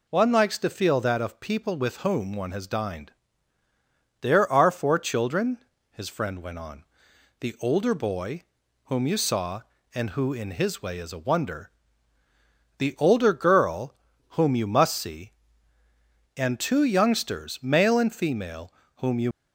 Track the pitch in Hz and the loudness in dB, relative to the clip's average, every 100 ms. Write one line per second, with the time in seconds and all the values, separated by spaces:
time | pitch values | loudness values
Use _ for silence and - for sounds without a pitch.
0 | _ 165 226 233 208 - 170 - 185 135 | _ 2 4 4 2 0 -4 0 2 4
1 | 120 117 113 - - 214 214 170 123 - | 2 0 -2 -8 -6 -4 -4 -2 -4 -2
2 | 196 175 98 101 92 101 95 110 107 82 | -2 -2 -2 -6 -6 -6 -4 -4 -4 -6
3 | 71 _ _ _ _ _ _ _ _ _ | -14 _ _ _ _ _ _ _ _ _
4 | _ _ 117 175 202 135 170 - 143 165 | _ _ 2 4 4 4 4 2 0 0
5 | - 120 120 170 240 240 _ _ _ - | 0 -2 0 0 -2 -4 _ _ _ -12
6 | 98 - 104 92 87 85 80 71 _ _ | -12 -4 -6 -4 -10 -10 -12 -14 _ _
7 | _ _ _ _ 123 - 117 170 240 185 | _ _ _ _ -10 -4 -2 0 0 -2
8 | 110 92 95 170 _ _ _ _ _ 127 | -2 -4 -6 -10 _ _ _ _ _ -2
9 | 131 208 - 104 87 101 - _ _ 123 | 0 0 0 -2 -2 -8 -12 _ _ -6
10 | 113 135 131 127 101 87 196 - 95 87 | -4 -2 -4 -4 -8 -4 -4 -4 -8 -8
11 | 82 87 85 170 92 76 - _ _ _ | -10 -8 -2 0 -2 -8 -14 _ _ _
12 | _ _ _ _ _ _ _ _ 139 - | _ _ _ _ _ _ _ _ -4 2
13 | 156 240 233 175 170 190 104 82 131 _ | 4 6 4 2 4 4 4 -4 -10 _
14 | _ _ _ - 156 127 107 117 160 - | _ _ _ 0 2 2 2 4 2 0
15 | 90 80 98 _ _ _ _ _ _ _ | -8 -12 -18 _ _ _ _ _ _ _
16 | _ _ _ - 127 123 - 269 285 185 | _ _ _ -4 -2 -2 0 2 4 4
17 | 226 220 - 87 76 - 127 151 208 233 | 4 2 -2 -8 -8 -8 2 4 4 4
18 | 233 - 165 117 90 80 85 _ _ _ | 0 0 -2 -2 -4 -8 -14 _ _ _
19 | 131 120 120 - _ | -2 0 0 -2 _